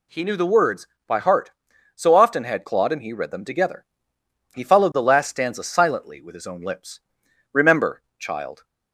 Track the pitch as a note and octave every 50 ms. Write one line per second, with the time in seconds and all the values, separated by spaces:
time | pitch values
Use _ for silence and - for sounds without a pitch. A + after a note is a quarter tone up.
0 | _ _ _ D#3+ E3+ G3+ G#3 F3 F3+ F3 G#3+ A3+ F3 A#2+ G2+ - - _ _ _
1 | _ _ A#2 - - F3+ G3 D3+ - - _ _ _ _ _ _ _ _ _ -
2 | - E3+ E3 F#3 A3+ A#3 - D3+ A#2 B2 A2+ F#2+ _ - A#2 G2 G2 B2 D#3+ D3
3 | A#2 A2 A#2 G#2 E2 D2+ - F2+ G2+ B2+ B2+ D#3 F#3 F3+ - - _ _ _ _
4 | _ _ _ _ _ _ _ _ _ _ _ B2+ B2 - F#3+ G3+ G3+ F3 D3 C#3
5 | A#2 B2 C3+ C#3+ C#3+ - - - B2+ B2 A2 - - - - - F3 E3 C3 G2
6 | - D2+ D2+ C#2 - E2+ E2+ F2 - G2 F2+ F2 F2 F#2+ F2+ - _ - - _
7 | _ _ _ _ _ _ _ _ _ _ - C#3 D3 D#3+ E3 D3+ - D#2 - _
8 | _ _ _ _ - - E2+ D2 C#2+ C2 D2+ _ _ _ _ _ _ _